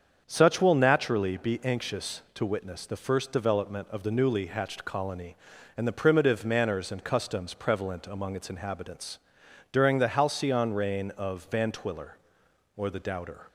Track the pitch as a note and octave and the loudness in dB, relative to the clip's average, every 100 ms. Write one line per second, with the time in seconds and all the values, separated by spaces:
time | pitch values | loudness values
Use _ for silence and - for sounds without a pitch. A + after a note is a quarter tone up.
0 | _ _ _ - D#3+ - F#3 D3 B2+ C#3+ | _ _ _ 6 6 8 4 6 6 4
1 | - A2+ F#2+ F#2 A2+ A#2 B2+ B2 - G2 | 2 0 0 -2 -2 -2 -2 -4 -4 -8
2 | - - _ - G#2+ G2+ F2+ F2 - G2+ | -8 -12 _ -6 -2 -2 -6 -12 -10 -8
3 | - C3 - C3 A2 G#2 F#2+ G2+ F#2+ G#2+ | -2 -2 0 0 2 2 0 -8 -8 -6
4 | G#2 A2+ C3 G#2+ F#2 A2+ F#2+ - - G2 | -2 2 2 0 -2 -6 -6 -8 -8 -6
5 | F#2+ F2+ F2 - - - - - A#2 - | -6 -8 -12 -16 -20 -20 -14 -4 -4 4
6 | D#3 D#3 C#3+ A2 A2 A#2 A2+ G2 F#2 F#2+ | 4 6 4 2 0 2 2 0 -4 -10
7 | - B2 - G#2 F2+ - - G#2+ F#2+ F2+ | -2 -2 -2 -6 -6 -6 0 0 -2 -6
8 | - G2 G2 F#2+ - F#2+ G2+ F#2 F2+ E2+ | -10 -8 -6 -6 -8 -8 -8 -8 -10 -12
9 | - - _ _ - - _ C3 C3+ C3+ | -14 -14 _ _ -20 -20 _ 4 4 6
10 | A#2+ C#3+ D3 - C#3 B2 A#2 G2+ G2+ G2 | 2 4 2 2 0 2 2 0 -2 -2
11 | G2 - G2 F#2 - A2+ A2 - G#2 D#2+ | -6 -6 -6 -6 -4 -2 -2 -4 -8 -8
12 | C#2 - _ _ _ _ _ - G2+ F#2+ | -12 -18 _ _ _ _ _ -6 -6 -4
13 | G2+ F#2 E2+ - - | -6 -6 -8 -14 -18